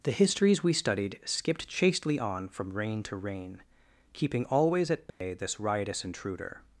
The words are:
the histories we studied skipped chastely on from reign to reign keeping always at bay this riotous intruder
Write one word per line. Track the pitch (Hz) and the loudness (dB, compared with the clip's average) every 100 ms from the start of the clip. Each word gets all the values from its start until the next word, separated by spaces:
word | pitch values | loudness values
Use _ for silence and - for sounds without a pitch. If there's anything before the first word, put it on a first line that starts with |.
the | - | -2
histories | 117 196 - 202 185 | 4 4 6 4 6
we | 175 | 4
studied | 160 - 101 101 - | 2 0 0 -2 -6
skipped | - - - 160 - | -6 -2 -2 -4 -4
chastely | - 185 175 156 147 | 2 4 4 0 0
on | 110 92 95 | -2 -4 -6
from | - 95 | -6 -6
reign | 95 107 107 | -2 -2 -2
to | 104 | -4
reign | 101 101 98 92 - - _ _ _ _ | -6 -6 -6 -10 -14 -18 _ _ _ _
keeping | - 147 - | -4 -2 -2
always | 123 135 160 180 165 | 2 4 4 2 0
at | 160 | -2
bay | - _ 92 | -4 _ -8
this | 90 98 - | -4 -6 -2
riotous | 104 104 101 98 | 0 0 0 -4
intruder | 95 87 101 87 90 - - _ | -6 -6 -6 -6 -8 -10 -18 _